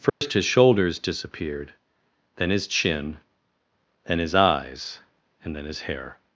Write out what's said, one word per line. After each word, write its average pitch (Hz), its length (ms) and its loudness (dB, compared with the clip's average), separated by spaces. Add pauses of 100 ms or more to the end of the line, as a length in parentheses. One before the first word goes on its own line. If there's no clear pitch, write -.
First - 320 -2
his 98 120 0
shoulders 104 520 6
disappeared, 73 760 -8 (640)
then 87 120 0
his 98 160 0
chin, 76 540 -2 (840)
then 87 120 0
his 82 160 -2
eyes, 71 680 0 (440)
and 80 120 -8
then 73 100 -10
his 76 160 -10
hair. 65 360 -10 (180)